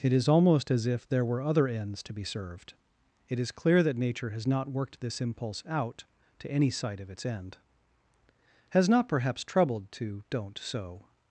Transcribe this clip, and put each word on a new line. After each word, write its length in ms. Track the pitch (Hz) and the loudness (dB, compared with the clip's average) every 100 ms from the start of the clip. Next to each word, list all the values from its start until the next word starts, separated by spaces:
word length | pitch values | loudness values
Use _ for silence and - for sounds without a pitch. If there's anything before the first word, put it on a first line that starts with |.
It 100 | 135 | 4
is 160 | 127 127 | 2 6
almost 440 | 160 180 151 - | 6 8 6 4
as 160 | 123 117 | 0 0
if 200 | 120 - | -4 -2
there 160 | 127 | -2
were 180 | 120 120 | 0 -2
other 260 | 143 156 135 | 2 2 2
ends 340 | 113 104 98 | 0 -6 -8
to 100 | - | -10
be 100 | 104 | -10
served. 500 | 98 110 92 90 - _ _ _ _ _ _ | -8 -8 -10 -12 -18 _ _ _ _ _ _
It 100 | 123 | -4
is 120 | 120 | -4
clear 320 | - 165 180 | 0 4 6
that 120 | 156 | 4
Nature 360 | 123 123 120 120 | 0 -2 -2 -6
has 160 | 110 113 | -2 0
not 200 | 135 139 | 0 -2
worked 320 | 135 135 - | -6 -6 -6
this 220 | 120 - | -10 -4
impulse 420 | 123 113 117 104 - | -6 -4 -8 -8 -6
out 360 | 160 117 - - _ _ _ | -4 -4 -8 -20 _ _ _
to 120 | - | -4
any 200 | 143 139 | 0 0
sight 280 | - 120 101 | 0 -6 -8
of 100 | 95 | -12
its 160 | 95 | -8
end. 320 | 127 107 92 - _ _ _ _ _ _ _ _ _ _ _ | -6 -6 -10 -16 _ _ _ _ _ _ _ _ _ _ _
Has 200 | 185 185 | 2 4
not 180 | 240 240 | 4 2
perhaps 360 | 143 127 - | 0 0 -4
troubled 480 | - 185 160 113 98 | -2 2 2 0 -8
to 300 | - 110 101 - | -8 -8 -8 -6
don't 280 | 127 101 101 | -6 -6 -12
so. 480 | - 120 90 90 _ _ _ | -8 -8 -8 -14 _ _ _